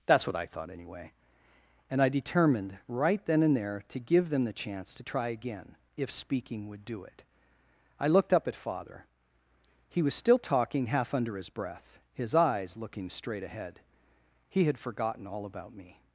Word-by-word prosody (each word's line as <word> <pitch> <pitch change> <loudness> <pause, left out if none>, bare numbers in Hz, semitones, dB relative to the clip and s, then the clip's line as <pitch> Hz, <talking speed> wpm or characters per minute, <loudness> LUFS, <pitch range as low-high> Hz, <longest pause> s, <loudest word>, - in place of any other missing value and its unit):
That's - - +6
what - - -2
I - - -2
thought, 80 +2 -10
anyway. 85 -2 -14 0.8
And 135 - +1
I 135 - +7
determined 130 - +2
right 155 - +2
then 160 -1 +5
and 155 -3 +6
there 100 -4 -3
to 130 - -6
give 170 +8 +4
them 135 -4 +2
the 110 - -4
chance 95 -3 -8
to - - -14
try 120 - -2
again, 110 -5 -8 0.2
if - - -3
speaking 120 -5 -4
would 105 0 -14
do 110 -5 -8
it. - - -20 0.8
I 145 - +1
looked 185 +4 +6
up 175 - +5
at - - -3
Father. - - -9 0.8
He 175 - 0
was 145 -3 +2
still 240 +2 +6
talking 125 - +1
half 125 +1 0
under 120 -6 0
his 95 -3 -8
breath, - - -10
his 120 -3 -5
eyes 110 - +3
looking 105 -4 -8
straight - - -6
ahead. - - -10 0.7
He 190 - +4
had 150 - +1
forgotten 110 -4 -4
all 105 +1 -7
about 100 0 -12
me. 90 -3 -19
120 Hz, 180 wpm, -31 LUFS, 100-145 Hz, 0.8 s, I